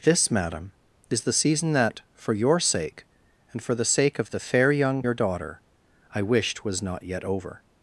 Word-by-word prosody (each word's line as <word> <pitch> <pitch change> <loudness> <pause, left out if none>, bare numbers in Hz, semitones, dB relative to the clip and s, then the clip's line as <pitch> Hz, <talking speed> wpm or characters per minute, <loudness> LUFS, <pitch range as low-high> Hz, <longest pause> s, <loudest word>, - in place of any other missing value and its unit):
This, 160 -2 +5
madam, 90 -4 -3 0.4
is - - +1
the - - -2
season 155 +1 +3
that, 120 -6 +1
for 115 - -3
your 120 +11 +3
sake, 175 - 0 0.5
and - - -9
for 125 - -2
the 115 -1 -2
sake 140 +4 +3
of 110 - -4
the - - -5
fair 130 +2 +3
young 135 -2 +1
your 120 -1 0
daughter, 90 -6 -4 0.5
I 105 - -1
wished 100 -3 0
was 95 -4 -3
not 90 -2 -7
yet 90 +1 -8
over." 95 -2 -6
115 Hz, 190 wpm, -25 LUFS, 95-140 Hz, 0.5 s, This